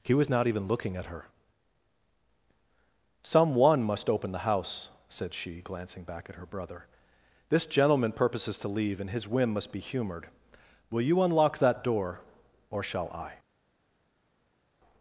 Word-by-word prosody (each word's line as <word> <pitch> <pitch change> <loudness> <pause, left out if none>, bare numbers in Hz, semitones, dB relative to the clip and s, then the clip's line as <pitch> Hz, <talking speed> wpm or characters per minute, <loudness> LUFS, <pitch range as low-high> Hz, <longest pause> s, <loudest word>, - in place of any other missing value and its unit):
He 125 - +2
was 145 +2 +4
not 120 -2 +3
even 105 -4 -1
looking 110 -4 -2
at 90 - -8
her. 85 -3 -13 2.0
"'Some 160 -3 +5
one 130 +2 +7
must 105 -1 -2
open 105 -2 0
the 90 - -6
house,' 105 -6 -1 0.2
said - - -8
she, 90 -1 -7
glancing 90 0 -10
back 85 0 -12
at - - -14
her - - -14
brother. - - -11 0.6
'This 160 +1 +4
gentleman 140 -6 +4
purposes 115 -3 0
to - - -5
leave 100 -1 -2
and 100 - -7
his 110 -1 -5
whim 125 +1 +1
must 100 -1 -3
be 100 - -7
humored. 95 -7 -6 0.6
Will 115 +1 -1
you 170 +9 +3
unlock 155 -4 +4
that 130 -6 +3
door 105 -8 -2 0.5
or - - -4
shall - - -4
I? - - -10
110 Hz, 155 wpm, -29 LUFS, 95-130 Hz, 2.0 s, one